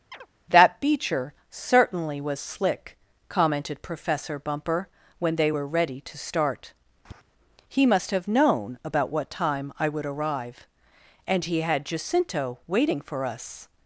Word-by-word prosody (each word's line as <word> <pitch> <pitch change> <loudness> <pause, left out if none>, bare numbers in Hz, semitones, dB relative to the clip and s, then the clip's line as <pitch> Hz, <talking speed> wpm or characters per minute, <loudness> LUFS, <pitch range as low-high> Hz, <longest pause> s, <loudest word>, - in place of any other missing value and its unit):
"That - - +9
Beecher 275 - 0 0.2
certainly 170 -12 +2
was 145 -1 -4
slick," - - -3 0.3
commented 150 -3 0
Professor 155 -3 -4
Bumper 150 +5 -3 0.3
when 165 -2 0
they 155 -1 +3
were 150 -2 -2
ready 155 -3 -1
to - - -13
start. - - -3 0.9
"He 270 -1 +3
must 195 -4 +3
have 190 0 -2
known 210 - +3
about 155 -2 0
what 155 -2 -4
time 140 -4 -2
I 155 - +1
would 150 -1 -5
arrive, 140 -4 -5 0.6
and 185 -3 0
he 165 -2 -1
had 155 -3 0
Jacinto 160 - -2
waiting 200 - +1
for 135 -3 -6
us. 120 -3 -9
155 Hz, 135 wpm, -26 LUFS, 145-175 Hz, 0.9 s, That